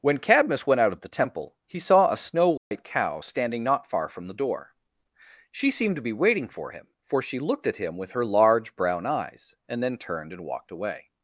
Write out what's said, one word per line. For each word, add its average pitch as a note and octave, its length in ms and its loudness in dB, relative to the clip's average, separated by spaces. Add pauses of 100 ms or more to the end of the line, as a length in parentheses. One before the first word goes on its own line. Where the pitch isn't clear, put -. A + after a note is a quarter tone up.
When C#3+ 160 2
Cadmus A3 480 2
went B2+ 160 4
out G#2+ 120 4
of - 80 -12
the - 80 -14
temple, - 460 -4 (120)
he - 100 -12
saw F#3 340 4
a - 60 0
snow E3+ 320 2
white D#3 340 -4
cow E2+ 380 -2
standing A#2+ 420 -4
not C3 240 0
far D#2+ 220 -2
from F2+ 200 -12
the F#2+ 60 -12
door. A2 400 -4 (800)
She - 180 0
seemed G#3+ 260 0
to C#3 60 -8
be A2+ 120 -2
waiting E3 340 0
for D2 240 -10
him, - 160 -18 (160)
for C3+ 180 0
she - 160 -6
looked F3+ 280 -4
at C3 100 0
him F2 220 -6
with F#2 140 -10
her A#2+ 120 -2
large A2 520 4
brown F2+ 300 0
eyes, A#2 500 -6 (120)
and A#2+ 160 -4
then B2+ 140 -4
turned D#2+ 340 -8
and F2 100 -12
walked C#2 300 -8
away. E2+ 380 -8 (140)